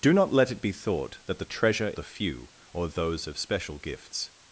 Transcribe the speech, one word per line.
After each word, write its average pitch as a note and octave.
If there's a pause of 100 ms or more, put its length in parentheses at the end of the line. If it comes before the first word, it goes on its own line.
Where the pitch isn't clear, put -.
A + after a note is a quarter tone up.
Do C#3+
not F#3+
let B2+
it G#2+
be G#2
thought E2
that F#2
the G2
treasure A2
the -
few D2 (240)
or F2
those E2
of D2
special -
gifts. - (200)